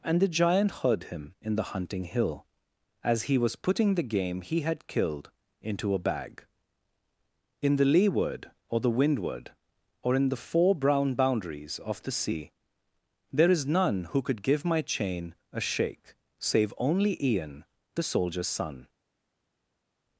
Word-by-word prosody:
And 165 +1 +2
the 195 - +5
giant 175 +4 +3
heard 120 -4 +2
him 80 0 -11
in 110 -1 -2
the 105 -2 -3
hunting 95 0 -5
hill, 85 - -2 0.6
as 115 -2 +2
he 140 -2 +2
was 120 -2 +1
putting 200 +1 +2
the 165 -10 -2
game 90 -3 -1
he 165 - -2
had 165 +2 -3
killed 75 -1 -2 0.3
into 100 -1 -2
a 95 - +1
bag. - - -4 1.2
'In 145 0 +3
the 140 0 +4
leeward, 175 +8 +3 0.2
or 115 - 0
the 125 - +2
windward, 135 -2 0 0.5
or 125 +1 +2
in 135 0 +3
the 135 -2 -4
four 175 +7 +4
brown 140 -4 +2
boundaries 100 - -1
of - - -6
the - - -6
sea, 75 -3 -1 0.8
there 160 +6 +6
is 165 -7 +3
none 150 - +1
who 135 - +4
could 125 -5 -3
give 140 +5 +2
my 165 -2 +2
chain 90 - -3 0.2
a - - -5
shake - - -2 0.3
save 105 -2 +2
only 185 +9 +1
Ian, 80 - -1 0.3
the - - 0
soldier's 90 0 0
son. 70 -5 -3
125 Hz, 155 wpm, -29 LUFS, -, 1.2 s, there